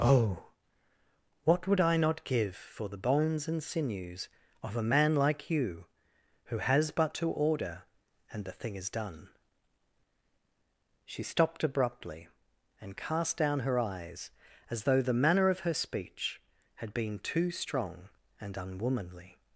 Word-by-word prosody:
Oh! 115 -10 +5 1.0
what 170 +3 +4
would 200 0 +4
I 165 -2 +5
not 160 -1 +2
give 110 -7 0
for 105 +2 -9
the 100 0 -10
bones 150 - +1
and 160 0 -1
sinews 100 - -4 0.3
of 115 - -6
a 115 - 0
man 150 +6 +5
like 145 +3 +2
you 95 - -1 0.6
who - - -4
has 150 +4 +3
but 160 -2 +1
to 165 0 0
order 150 0 -1 0.5
and 105 -2 -7
the 95 - -8
thing 110 -4 -7
is 95 +1 -4
done!" 105 -9 -7 1.8
She - - -7
stopped 165 -1 +2
abruptly 120 - -2 0.5
and 95 0 -12
cast 165 +1 -1
down 145 -3 +2
her 125 0 +1
eyes 90 -6 -4 0.4
as 115 -3 -4
though 130 +2 +5
the 125 -1 0
manner 170 +9 +5
of 185 0 +1
her 170 -1 0
speech - - -4 0.3
had 110 -2 -9
been 110 -3 -2
too 170 +10 0
strong 100 - -4 0.3
and 100 -2 -8
unwomanly. 95 -2 -5
125 Hz, 145 wpm, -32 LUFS, 100-155 Hz, 1.8 s, Oh